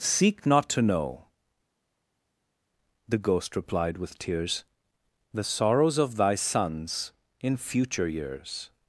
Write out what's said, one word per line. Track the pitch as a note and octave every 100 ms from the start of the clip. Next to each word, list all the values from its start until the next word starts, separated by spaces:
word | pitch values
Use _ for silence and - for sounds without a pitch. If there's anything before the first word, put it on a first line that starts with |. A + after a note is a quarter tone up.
"Seek | - - G3 G#3 C#3+
not | C#3+ C#3+
to | -
know," | A2+ F2 C#2 B1 - _ _ _ _ _ _ _ _ _ _ _ _ _ _ _ _ _ -
the | A2+
ghost | G2+ F#2 -
replied | - - F#2 E2+ E2+
with | F2+ -
tears, | - E2+ E2 - - _ _ _ _ _ _
"The | A2
sorrows | G2+ - G#2+ B2+ D#3+ D3
of | C#3 A2
thy | G2+
sons | G2+ - A#2 F2 D#2 D#2 - - _ _ _
in | C3 C3
future | - B2 B2+ - E2+
years. | D#2+ C#2+ C2+ - - - _